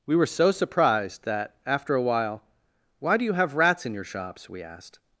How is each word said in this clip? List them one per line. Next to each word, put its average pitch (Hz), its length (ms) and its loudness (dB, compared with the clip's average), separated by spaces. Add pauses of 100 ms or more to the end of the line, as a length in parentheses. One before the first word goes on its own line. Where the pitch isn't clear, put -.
We 151 80 2
were 165 100 6
so 175 260 2
surprised 120 720 0
that 107 380 -4
after 139 300 -2
a 131 80 2
while, 113 400 -2 (560)
"Why 180 200 0
do 240 80 -2
you 214 80 -2
have 175 200 0
rats 165 320 2
in 117 80 -4
your 101 100 -8
shops?" 92 460 -10
we 90 140 -12
asked. 82 340 -18 (240)